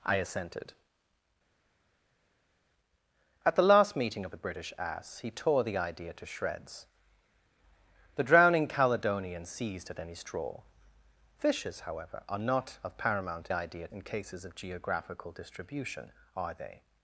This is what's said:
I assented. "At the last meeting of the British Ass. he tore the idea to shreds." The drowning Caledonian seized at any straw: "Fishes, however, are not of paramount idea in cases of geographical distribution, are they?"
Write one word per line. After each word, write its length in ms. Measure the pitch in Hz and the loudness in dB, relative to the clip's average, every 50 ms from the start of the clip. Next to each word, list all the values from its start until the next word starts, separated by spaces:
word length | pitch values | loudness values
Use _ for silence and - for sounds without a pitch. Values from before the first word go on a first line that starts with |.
| - | 0
I 120 | - 98 | 0 0
assented. 580 | 98 87 - - 101 87 85 - - - - - _ _ _ _ _ _ _ _ _ _ _ _ _ _ _ _ _ _ _ _ _ _ _ _ _ _ _ _ _ _ _ _ _ _ _ _ _ _ _ _ _ _ _ _ _ _ _ _ _ _ _ _ _ _ | 0 0 -2 -4 -6 -6 -6 -10 -12 -12 -12 -18 _ _ _ _ _ _ _ _ _ _ _ _ _ _ _ _ _ _ _ _ _ _ _ _ _ _ _ _ _ _ _ _ _ _ _ _ _ _ _ _ _ _ _ _ _ _ _ _ _ _ _ _ _ _
"At 120 | 165 - | 4 4
the 60 | - | 6
last 340 | 180 196 202 208 202 196 - | 8 10 10 10 10 6 2
meeting 280 | 147 123 110 - 110 95 | -2 -2 0 -2 -4 -6
of 80 | 87 | -6
the 60 | - | -8
British 360 | 87 - 95 87 87 85 - - - | -6 -6 -6 -6 -6 -8 -10 -6 -6
Ass. 420 | 90 85 80 85 - - - - | -4 -4 -4 -6 -10 -12 -14 -10
he 100 | - 117 | -10 -10
tore 340 | - - - 165 147 131 113 | -10 0 2 4 4 4 2
the 140 | 113 98 95 | 2 0 0
idea 360 | 87 85 82 - 87 85 80 | 0 -2 -4 -8 -10 -10 -10
to 120 | - - | -12 -12
shreds." 600 | - - - - 87 - - - - - - - _ _ _ _ _ _ _ _ _ _ _ _ _ _ _ _ - _ _ _ _ _ _ - - _ | -12 -8 -4 -4 -4 -4 -6 -10 -16 -18 -18 -18 _ _ _ _ _ _ _ _ _ _ _ _ _ _ _ _ -20 _ _ _ _ _ _ -20 -8 _
The 80 | - 135 | -4 4
drowning 440 | 120 156 170 175 175 170 160 151 - | 8 10 10 10 8 6 4 2 0
Caledonian 760 | - 143 135 123 123 107 - 104 101 98 95 92 90 85 92 | 4 4 4 4 4 4 2 0 0 0 -2 -6 -8 -8 -10
seized 440 | - - - 123 107 92 90 - - | -10 -8 -6 -4 -4 -4 -6 -8 -10
at 80 | - - | -10 -8
any 160 | 85 85 85 | -8 -10 -10
straw: 480 | - - - - 87 78 57 50 - - - _ - - - _ - _ _ _ _ _ _ _ _ | -12 -12 -8 -6 -4 -4 -6 -8 -12 -18 -20 _ -20 -20 -20 _ -20 _ _ _ _ _ _ _ _
"Fishes, 420 | - 294 262 - - 98 85 - | 0 0 0 0 -4 -8 -10 -8
however, 440 | - 87 82 80 80 - - - - - | -8 -8 -8 -8 -8 -10 -12 -12 -6 -6
are 100 | 98 104 | -4 -2
not 400 | 107 120 131 131 127 - - - - | 0 0 0 0 0 -4 -14 -10 -10
of 140 | 92 - - | -10 -10 -2
paramount 520 | - 117 107 101 92 90 85 85 82 - | 0 0 0 0 -2 -4 -6 -8 -4 -2
idea 360 | 95 87 85 80 - 85 82 | -2 -2 -2 -4 -8 -10 -10
in 140 | - 110 101 | -10 -10 -12
cases 440 | - - - 107 98 - - 87 92 | -8 -6 -6 -6 -6 -6 -12 -12 -12
of 100 | 90 - | -12 -12
geographical 760 | - - 92 90 87 - - 92 82 - - 87 - - 87 | -10 -10 -8 -8 -6 -4 -2 -4 -4 -4 -8 -14 -12 -12 -14
distribution, 800 | 82 - 85 - - - 90 - 139 143 127 - - - 58 52 - - - _ _ | -12 -12 -14 -12 -12 -14 -12 -8 -8 -8 -6 -6 -10 -12 -14 -14 -18 -20 -20 _ _
are 180 | 95 90 85 82 | -6 -6 -6 -6
they?" 300 | - 67 50 50 - _ _ _ _ | -10 -12 -12 -12 -18 _ _ _ _